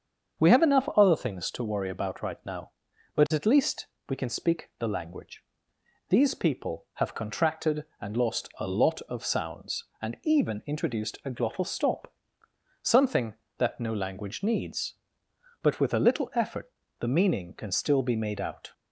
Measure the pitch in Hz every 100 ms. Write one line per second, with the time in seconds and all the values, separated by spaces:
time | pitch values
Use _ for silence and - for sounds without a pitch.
0 | _ _ _ _ 160 254 320 277 - -
1 | 196 160 117 92 - - 113 104 95 92
2 | 98 92 101 85 - 90 87 _ _ _
3 | _ - 147 151 214 285 - - - _
4 | - 135 123 - - 165 - _ 113 95
5 | 85 90 - - _ _ _ _ _ _
6 | _ 220 285 - 165 127 90 82 _ -
7 | 131 - 107 - 160 - 156 151 - _
8 | 101 110 120 - - - 95 95 143 -
9 | - 120 - 110 82 85 - - - _
10 | 110 - 311 311 147 107 - 151 151 113
11 | 107 - 139 120 117 - 180 - 277 -
12 | - _ _ _ _ _ _ _ - 262
13 | 285 139 113 - _ _ 123 - 113 107
14 | 95 95 101 - 208 208 87 - - _
15 | _ _ _ _ _ _ 151 - 135 110
16 | 175 254 269 240 - - - _ _ _
17 | 120 143 196 117 87 - 104 - - 139
18 | 123 113 107 104 87 - - _ _